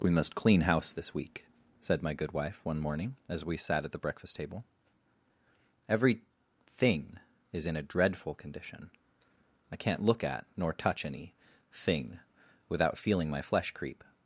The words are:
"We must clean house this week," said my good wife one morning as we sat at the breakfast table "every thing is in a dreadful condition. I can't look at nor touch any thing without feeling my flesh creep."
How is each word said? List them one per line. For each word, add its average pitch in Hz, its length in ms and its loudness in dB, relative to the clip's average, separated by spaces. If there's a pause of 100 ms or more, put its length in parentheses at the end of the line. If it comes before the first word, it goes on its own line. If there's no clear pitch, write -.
"We 90 80 2
must 82 240 4
clean 98 280 6
house 82 300 2
this - 220 -6
week," - 320 -8 (340)
said 80 220 0
my 78 140 -2
good 76 160 -4
wife 78 340 -4
one 78 140 -2
morning 78 380 -4 (120)
as 82 160 -4
we 82 100 -2
sat 76 300 -2
at 76 60 -8
the 80 80 -10
breakfast - 360 -6
table 90 300 -10 (1200)
"every 113 360 4 (420)
thing 90 540 0 (320)
is 82 160 -4
in 80 80 -2
a 76 80 -2
dreadful 90 500 2
condition. - 560 -14 (840)
I - 40 -8
can't - 260 0
look 113 220 4
at 67 240 -4 (100)
nor 82 160 0
touch - 320 0
any 67 300 -10 (360)
thing 78 480 -2 (480)
without 82 300 2
feeling 90 320 2
my 71 140 -2
flesh - 280 0
creep." - 320 -8 (220)